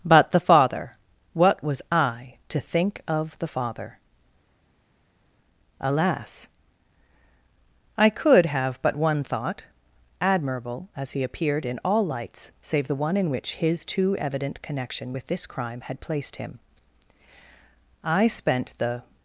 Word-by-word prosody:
But 165 -4 +8
the 180 - +6
father! - - +5 0.4
What 180 +4 +5
was 145 -3 0
I 130 -6 +1
to 150 - +1
think 175 +8 -1
of 155 0 -3
the 165 - -3
father? 120 -6 -6 1.8
Alas! 145 +7 -1 1.5
I 215 0 +7
could 220 - +6
have 130 -3 -2
but 145 - +1
one 155 -1 +1
thought, - - -5 0.6
admirable 135 -5 -1
as 135 0 -3
he 135 - -2
appeared 145 +2 -2
in 125 0 -4
all 210 +3 +3
lights 120 -9 -5
save 145 -3 -1
the 145 - 0
one 150 +6 -1
in 190 -6 +1
which 125 - -2
his 165 0 +1
too 195 0 +1
evident 140 -1 -5
connection 130 -2 -6
with 130 -1 -8
this 175 +1 -1
crime 120 -1 -8
had 130 +1 -9
placed 150 -4 -2
him. - - -10 1.4
I 185 +8 +3
spent 125 - +1
the 120 +1 -3
150 Hz, 135 wpm, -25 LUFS, 130-170 Hz, 1.8 s, But